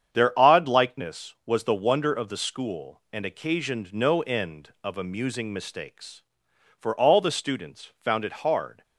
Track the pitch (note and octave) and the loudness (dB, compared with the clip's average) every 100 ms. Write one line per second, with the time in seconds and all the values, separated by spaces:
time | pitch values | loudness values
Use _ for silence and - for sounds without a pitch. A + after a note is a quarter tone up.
0 | _ A2+ B2 B2 C3+ E3+ D3 B2+ B2+ - | _ 2 2 8 8 8 6 2 2 -2
1 | E2 - - _ - A2+ - G#2 G#2+ C#3 | -10 -10 -18 _ -2 -2 0 0 2 2
2 | D3+ B2+ G#2 G2+ - - B2 E2+ C2+ D2 | 0 -4 -6 -6 -6 -6 -6 -6 -12 -20
3 | _ G#2+ G2 - D#3 E3+ C3+ A#2+ F#2 G#2 | _ -8 -8 -8 -4 -4 -2 -6 -6 0
4 | B2+ E3+ C#3+ A#2+ F2+ D#2 - _ G2+ F#2+ | 2 0 0 -4 -4 -8 -20 _ -8 -6
5 | F#2 G2 B2+ A#2+ A2 G2 - F#2 D2 _ | -8 -6 -6 -6 -6 -8 -10 -12 -14 _
6 | - - _ _ _ _ _ _ A2+ - | -20 -20 _ _ _ _ _ _ -6 2
7 | C3 G3+ F3+ - - C3 D#2 - - _ | 6 6 4 -4 -4 -6 -8 -16 -20 _
8 | - A2 G#2+ - D3+ C3+ C2 - _ | -2 -2 -2 -4 -2 -2 -4 -16 _